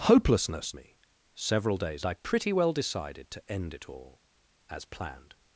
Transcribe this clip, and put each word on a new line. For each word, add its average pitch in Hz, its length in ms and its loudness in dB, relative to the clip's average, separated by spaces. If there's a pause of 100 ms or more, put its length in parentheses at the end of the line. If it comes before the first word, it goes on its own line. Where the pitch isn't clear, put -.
Hopelessness 110 680 6
me - 220 -20 (360)
several 107 440 0
days 78 280 -6
I 90 80 -2
pretty 208 400 -2
well 170 200 2
decided 80 580 -6
to - 180 -12
end 90 240 -4
it - 160 -14
all 65 320 -16 (480)
as 76 160 -12
planned. 65 480 -12 (220)